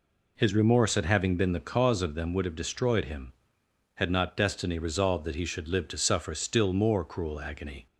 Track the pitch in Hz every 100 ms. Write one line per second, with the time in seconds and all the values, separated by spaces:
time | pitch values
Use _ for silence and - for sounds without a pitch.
0 | _ _ _ - 110 104 110 120 110 107
1 | 82 104 92 90 92 87 - 120 127 104
2 | 87 76 82 92 92 80 82 - 123 110
3 | 67 73 65 _ _ _ _ _ _ -
4 | 92 92 90 - 101 - 92 82 82 78
5 | 98 87 78 78 85 - 80 92 80 80
6 | - 92 - 80 - 120 98 95 110 101
7 | 82 - 80 73 76 73 73 67 -